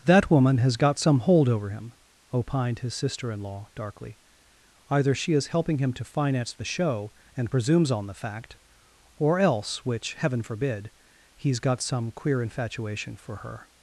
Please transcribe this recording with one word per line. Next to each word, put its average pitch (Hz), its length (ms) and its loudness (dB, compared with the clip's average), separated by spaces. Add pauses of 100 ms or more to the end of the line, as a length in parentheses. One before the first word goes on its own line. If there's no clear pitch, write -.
"That 190 260 6
woman 135 280 6
has 120 180 4
got 143 200 2
some 143 220 4
hold 156 280 6
over 104 220 -2
him," 107 240 -10 (400)
opined 120 460 -2
his 120 160 -6
sister - 360 -4
in 104 100 -8
law, 98 340 -10
darkly; 110 420 -12 (720)
"either 143 240 2
she 160 200 0
is 139 140 2
helping 165 300 0
him 131 160 0
to 123 100 -8
finance 135 500 -2
the - 100 -12
show, 110 480 -2 (260)
and 120 140 -2
presumes 135 420 2
on 104 160 -2
the 98 80 -12
fact, 113 420 -12 (600)
or 156 220 2
else, 139 460 0
which 120 300 -4
Heaven 127 280 -2
forbid, 107 480 -6 (460)
he's 131 220 -2
got 127 220 0
some 117 300 -4
queer 135 300 -2
infatuation 110 760 -6
for - 200 -14
her. 113 320 -16 (140)